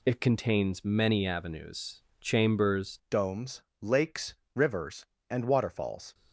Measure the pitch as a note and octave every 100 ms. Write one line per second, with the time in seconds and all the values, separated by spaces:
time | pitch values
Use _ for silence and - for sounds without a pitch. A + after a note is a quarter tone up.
0 | - B2 C3 A2+ A2+ G#2 G2 F2+ G#2 G#2+
1 | A2 G#2+ F#2+ F2 F2 D#2 D#2 - - -
2 | _ _ - A#2 A2 G#2+ G#2 G2 F#2+ -
3 | _ A2 F#2+ G2 B2+ - _ _ G#2 C3
4 | D#3+ - - - _ A#2+ D3 G2 D2 -
5 | - _ _ B2 A#2+ C3+ G2 - B1 -
6 | - _ _